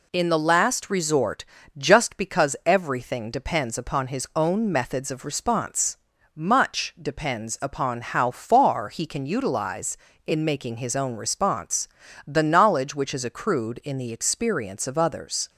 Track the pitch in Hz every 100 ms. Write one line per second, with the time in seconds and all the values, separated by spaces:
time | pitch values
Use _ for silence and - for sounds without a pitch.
0 | _ 180 175 160 156 170 220 - - 190
1 | 156 151 107 82 - - - 143 135 214
2 | - - 190 180 147 - - 190 165 127
3 | - 127 110 131 - 165 120 117 120 147
4 | 127 135 - 160 160 196 220 147 120 135
5 | 135 131 143 - - 214 113 - - -
6 | _ _ _ - 165 262 - - - -
7 | 147 - 147 113 113 - 135 - 131 120
8 | - 156 123 - - 233 240 120 104 -
9 | 156 147 135 220 254 120 95 98 - -
10 | _ _ - 156 156 139 123 113 123 139
11 | 135 113 110 - 196 120 - - - _
12 | - - - 147 156 165 214 156 139 147
13 | 135 139 123 - 220 151 110 120 - 135
14 | 120 113 - - 233 175 101 98 - 143
15 | 165 - - - -